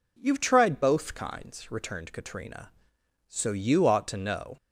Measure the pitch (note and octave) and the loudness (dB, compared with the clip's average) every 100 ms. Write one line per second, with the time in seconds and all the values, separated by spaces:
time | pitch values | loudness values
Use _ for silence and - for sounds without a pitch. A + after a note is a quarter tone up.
0 | _ _ C4+ C#4 - B3+ A3 C#3 C3+ D#3 | _ _ -2 0 4 6 6 4 2 2
1 | - - - - - - - A2 - F#2 | -2 -10 -10 -10 -14 -18 -10 -10 -8 -10
2 | E2 - - G2 - - - _ _ _ | -10 -14 -12 -12 -12 -14 -18 _ _ _
3 | _ _ _ - A#2 G2+ G#2 D#3+ D#3 G#2+ | _ _ _ -4 -2 -2 2 4 6 4
4 | - G2+ G2 G2 - - _ | 0 -6 -4 -6 -8 -16 _